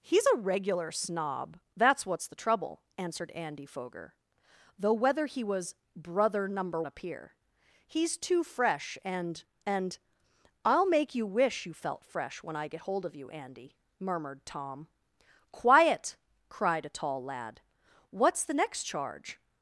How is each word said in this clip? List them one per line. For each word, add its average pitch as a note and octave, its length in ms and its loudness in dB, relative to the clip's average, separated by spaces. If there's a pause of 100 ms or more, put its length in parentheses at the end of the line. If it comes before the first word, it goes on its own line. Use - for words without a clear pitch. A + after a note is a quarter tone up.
"He's G#4 260 2
a B4 100 6
regular F#3 540 -2
snob, D#3 640 -4 (200)
that's B3 300 4
what's F3 200 -4
the - 80 -16
trouble," F#3+ 460 0 (160)
answered F3 340 -6
Andy D3 360 -10
Foger, A#2+ 480 -10 (600)
though G#3 180 2
whether C4 320 2
he B3+ 160 -6
was G3 320 -2 (200)
"Brother G3 520 0
Number F#3 380 -2
Appear. - 500 -10 (520)
"He's E4 320 -2
too F4 240 2
fresh - 600 -2
and F3 400 -4 (220)
and" F#3+ 320 -2 (680)
"I'll D#4 180 6
make D#4 300 4
you A#3 100 0
wish A3 400 2
you E3+ 80 -10
felt C#3+ 320 -6
fresh - 380 -6
when D#3+ 140 -6
I D3+ 120 -4
get D#3+ 140 -10
hold G3 240 -4
of D3+ 80 -6
you, C3+ 160 -12
Andy," C3 440 -14 (240)
murmured D#3+ 460 -6
Tom. C#3 420 -10 (640)
"Quiet!" C4+ 680 6 (340)
cried E3 340 0
a D3 100 -12
tall C3+ 300 -2
lad. B2 380 -8 (480)
"What's B3+ 340 2
the D#4+ 80 -4
next F4+ 320 0
charge?" - 560 -8 (240)